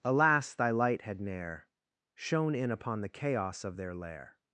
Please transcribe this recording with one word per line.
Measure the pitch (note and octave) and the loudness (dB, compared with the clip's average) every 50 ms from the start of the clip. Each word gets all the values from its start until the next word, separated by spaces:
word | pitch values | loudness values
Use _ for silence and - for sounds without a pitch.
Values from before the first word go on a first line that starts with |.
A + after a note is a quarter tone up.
| - | 2
Alas, | B2 C3 C#3+ D#3 D#3 D3+ D3 C3+ - - | 2 4 6 6 6 6 4 2 -2 -2
thy | - B2 A#2 | 0 2 2
light | A2+ A2+ A#2+ B2 A#2+ - - | 4 4 4 2 2 0 -4
had | G#2+ G2+ F#2+ | -8 -8 -6
ne'er | G2+ G2+ F#2+ F2+ F2 E2+ E2 D#2 - _ _ _ _ _ _ _ _ _ _ | -6 -6 -6 -6 -6 -8 -8 -12 -14 _ _ _ _ _ _ _ _ _ _
Shone | - - - E3 D#3+ D#3 D#3 D3+ | -12 -4 0 0 2 2 2 0
in | B2 C3 A#2+ | 0 0 0
upon | A2+ G#2+ - A#2+ A2 G#2+ | -2 -2 -2 -4 -4 -4
the | G2+ G2 | -4 -6
chaos | - - D3 C#3+ C3+ A2+ F#2+ F#2+ F#2 - - | -8 -4 -2 0 0 0 -2 -2 -6 -6 -8
of | G2 F2 | -8 -6
their | F#2 F#2 F2+ F2 | -6 -6 -6 -6
lair! | F2 F2 E2+ D#2+ D2 B1+ - _ _ _ _ | -8 -8 -10 -10 -12 -14 -16 _ _ _ _